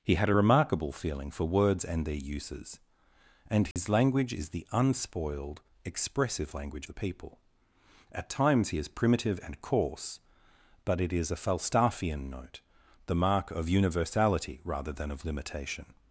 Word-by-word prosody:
He - - +4
had 105 0 +2
a 100 - +5
remarkable 105 - +5
feeling 70 -2 -6
for 80 +1 -3
words 100 0 +4
and 80 -3 -3
their 75 -2 -5
uses; 70 0 -9 0.7
and 105 -3 +3
his 90 +3 -5
language 130 +3 +4
is 75 +1 -6
the 85 -2 -8
unspoiled, 75 - -1 0.2
expressive - - -2
language 70 0 -9
the - - -15
people. - - -8 0.7
At - - -8
times 135 -6 +4
he 85 - -2
is 75 - -5
primitive 115 -5 +2
and - - -12
coarse; - - -1 0.6
but 90 - 0
it 90 0 -1
is 85 -3 0
a - - -2
Falstaffian 75 -7 +1
note, 65 -1 -13 0.5
the 95 - -1
mark 95 +2 +2
of 80 0 -4
universality 95 +2 +2
rather - - -4
than 75 - -7
of 70 +1 -9
limitation. 70 -2 -7
85 Hz, 155 wpm, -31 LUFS, 75-105 Hz, 0.7 s, a